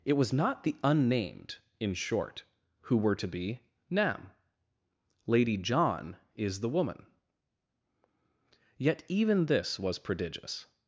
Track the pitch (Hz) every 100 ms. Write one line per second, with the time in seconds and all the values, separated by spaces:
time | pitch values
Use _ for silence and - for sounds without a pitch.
0 | - 143 123 131 208 269 - - 135 151
1 | 123 123 87 50 50 - _ _ 107 90
2 | - 110 57 - _ _ _ _ - 120
3 | 104 101 95 90 92 123 _ _ _ 185
4 | 196 101 98 _ _ _ _ _ _ _
5 | _ _ - 117 117 101 92 131 156 85
6 | 82 98 _ - 101 95 117 156 135 -
7 | - _ _ _ _ _ _ _ _ _
8 | _ _ _ _ _ _ _ _ 131 -
9 | - 196 220 202 156 139 87 - 95 87
10 | - 90 85 - - - - _